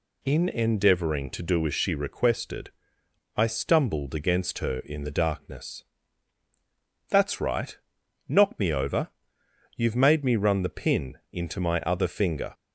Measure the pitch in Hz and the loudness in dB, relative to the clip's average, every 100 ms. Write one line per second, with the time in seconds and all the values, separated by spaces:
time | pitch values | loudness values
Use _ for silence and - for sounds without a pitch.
0 | _ _ - 151 175 - 113 107 98 90 | _ _ -2 0 0 0 0 4 4 4
1 | 82 76 67 - 85 85 80 - - 73 | 2 -2 -4 -8 0 2 2 -2 -4 -2
2 | 71 - 123 113 - 55 55 _ _ _ | -6 0 0 0 -6 -10 -10 _ _ _
3 | _ _ _ - - - - 160 127 78 | _ _ _ -2 0 -2 2 2 2 -2
4 | 69 78 87 90 90 - 76 65 - 73 | -2 -2 0 0 -2 -6 -4 -4 -6 -6
5 | 73 76 80 73 - 69 - - _ _ | -4 0 0 -2 -10 -14 -12 -16 _ _
6 | _ _ _ _ _ _ _ _ _ _ | _ _ _ _ _ _ _ _ _ _
7 | _ 196 190 - 67 64 127 - _ _ | _ 2 2 -2 -2 -2 -6 -12 _ _
8 | _ _ - 160 202 - 90 71 69 101 | _ _ 0 4 4 2 0 2 0 -2
9 | 160 _ _ _ _ _ _ - 117 113 | -4 _ _ _ _ _ _ -2 -2 2
10 | 135 156 135 113 104 101 87 - - 117 | 2 4 2 2 2 2 0 -2 -2 0
11 | 65 - _ 90 87 - 87 85 - 92 | -2 -10 _ -6 -4 -2 0 0 0 0
12 | 90 - 95 76 53 - _ | -2 0 -2 0 -6 -12 _